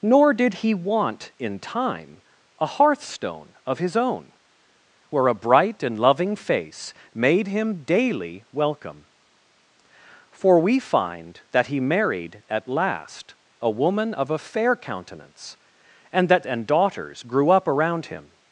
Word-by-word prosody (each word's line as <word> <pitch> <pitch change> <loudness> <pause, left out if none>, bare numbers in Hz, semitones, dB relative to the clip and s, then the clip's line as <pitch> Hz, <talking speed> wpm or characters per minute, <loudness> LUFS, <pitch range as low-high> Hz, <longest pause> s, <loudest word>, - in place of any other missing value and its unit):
Nor 280 +7 +7
did 245 -6 +1
he 220 - +3
want 205 +3 -2
in 105 -6 -7
time 245 - -6 0.4
a - - 0
hearthstone 290 0 0
of - - -3
his 180 +2 -3
own, 240 0 -1 0.8
where 130 - +2
a 120 - +3
bright 125 - +3
and 115 -3 -3
loving 170 - +3
face 80 - -4 0.2
made 145 - +3
him 210 -4 -3
daily 160 - -1
welcome; 135 - -4 1.2
for 185 -3 +5
we 210 +11 +3
find 85 - -3
that 125 -1 +3
he 140 +1 -3
married 130 - -1
at 110 +3 -4
last 130 - -4 0.3
a 115 - +1
woman 195 - 0
of 135 +2 -3
a 155 - -1
fair 235 +9 0
countenance, 80 - -13 0.6
and 180 0 +2
that 180 -1 +4
and 120 -3 -4
daughters 165 - 0
grew 140 +7 +2
up 190 0 +5
around 160 +3 0
him. 75 0 -14
160 Hz, 140 wpm, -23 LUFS, -, 1.2 s, Nor